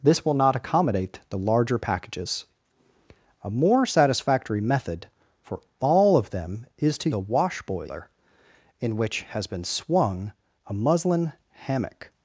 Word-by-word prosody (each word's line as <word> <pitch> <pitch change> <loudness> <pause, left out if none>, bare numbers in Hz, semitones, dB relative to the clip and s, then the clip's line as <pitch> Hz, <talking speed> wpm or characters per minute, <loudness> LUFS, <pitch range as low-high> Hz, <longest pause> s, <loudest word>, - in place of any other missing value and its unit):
This 155 +3 +5
will 155 - +3
not 135 -1 +4
accommodate 105 - 0
the 100 - -6
larger 115 +5 +2
packages; - - -4 1.0
a 100 - -7
more 180 - +4
satisfactory 135 - +2
method 110 -8 -2 0.4
for - - -10 0.2
all 180 +8 +6
of 105 -10 -1
them 95 +5 -8
is 150 -1 +1
to 180 -3 0
a - - -2
wash 115 - 0
boiler 95 -2 -8 0.7
in 115 -3 -2
which 110 -1 -2
has 105 -3 -6
been 95 -4 -8
swung 105 - 0 0.3
a - - -8
muslin 165 - +1 0.2
hammock. 135 -6 -6
125 Hz, 135 wpm, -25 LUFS, 100-155 Hz, 1.0 s, all